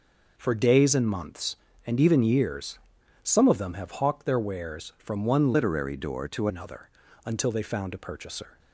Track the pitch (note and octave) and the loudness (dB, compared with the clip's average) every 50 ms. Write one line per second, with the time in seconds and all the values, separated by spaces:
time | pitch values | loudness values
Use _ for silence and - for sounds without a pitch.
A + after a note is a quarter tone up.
0 | _ _ _ _ _ _ _ _ - B2+ A#2 G#2 B2 A#2+ B2+ C#3 C#3+ C#3 C#3 C3+ | _ _ _ _ _ _ _ _ -2 -2 0 2 4 6 8 8 6 6 4 2
1 | A#2+ A2 G2+ F#2 D#2+ - - - - - - _ _ _ _ - _ - A#2+ B2 | 2 0 -2 -4 -6 -10 -12 -8 -8 -8 -8 _ _ _ _ -14 _ -4 0 2
2 | D3+ E3+ E3+ C#3 A2+ A2+ A#2+ C#3 B2 D#2+ C#2 C#2 - - - - _ _ _ _ | 4 6 6 4 4 4 2 2 0 -2 -4 -10 -12 -14 -16 -18 _ _ _ _
3 | _ _ _ _ _ - - - C4+ C4 D3 F#2+ G2 F2+ D#2+ F#2 F#2+ - - - | _ _ _ _ _ 0 2 4 6 4 4 2 -2 -6 -6 -8 -10 -10 -6 0
4 | C3+ C#3+ D3 - - D#3 C3 B2 G#2+ G#2 F#2+ F2+ E2+ E2 D2+ D#2+ - - _ _ | 0 0 0 -2 -4 -2 -2 0 -2 -2 -6 -6 -6 -8 -10 -10 -12 -16 _ _
5 | _ - A2 G2+ G#2 A2 C3 D3 D3+ C3 A2+ D3+ C3 G2 D#2+ D2+ C#2 C#2 C#2 C2+ | _ -6 -4 -2 0 2 4 4 4 4 2 2 2 0 0 -2 -2 -4 -6 -6
6 | B1+ D2+ C2 B1+ C#2 D2+ - - G#2+ G#2+ F#2 E2+ D#2 D2 - - - _ _ _ | -6 -6 -6 -6 -8 -8 -6 -2 -2 -2 -4 -6 -12 -14 -16 -18 -18 _ _ _
7 | _ _ - _ _ A#2 A#2 A2 - B2+ A2 A2+ G#2 - - G#2 G2 F#2 F2 F#2 | _ _ -20 _ _ -8 -6 -2 -2 -2 -2 -2 -4 -4 -4 -6 -6 -6 -10 -10
8 | - - D#2 - - E2+ - - - - _ _ _ _ | -12 -12 -12 -12 -14 -14 -14 -14 -14 -16 _ _ _ _